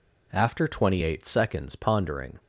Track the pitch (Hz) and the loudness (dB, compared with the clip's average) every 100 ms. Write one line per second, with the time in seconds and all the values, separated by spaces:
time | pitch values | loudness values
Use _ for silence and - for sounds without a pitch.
0 | _ _ _ 92 113 - 156 - 101 92 | _ _ _ 2 2 2 -2 2 2 4
1 | 80 - - 113 110 82 67 - - 107 | 0 -2 -2 0 0 -2 -8 -4 0 0
2 | 85 71 65 - | 0 -6 -8 -14